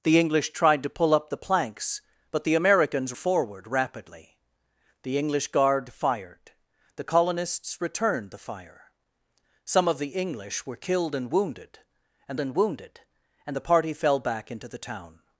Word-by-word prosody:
The 160 0 +7
English 155 -2 +3
tried 155 -4 +4
to 145 - -3
pull 165 0 +2
up 150 0 +3
the - - -7
planks, 170 - 0 0.3
but 155 - -3
the 160 - +3
Americans 150 -8 +4
forward 115 - -2
rapidly. 110 -10 -4 0.7
The 130 +1 -2
English 145 -1 -1
guard 135 -2 +2
fired; 95 -8 -4 0.4
the - - -8
colonists 175 +1 +1
returned 170 - -1
the - - -15
fire. - - -14 0.7
Some 185 -2 +4
of 165 -4 +1
the 145 +2 -6
English 150 - -4
were 125 -3 -11
killed 180 -4 0
and 130 -2 -4
wounded 190 +3 -2 0.5
and 135 - -8
and 140 -2 -4
wounded 205 +4 -1 0.4
and - - -6
the - - -6
party 165 -2 +4
fell 145 -3 +2
back 110 -2 -5
into 120 +1 -10
the 120 - -12
town. 85 -10 -11
145 Hz, 160 wpm, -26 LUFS, 125-170 Hz, 0.7 s, The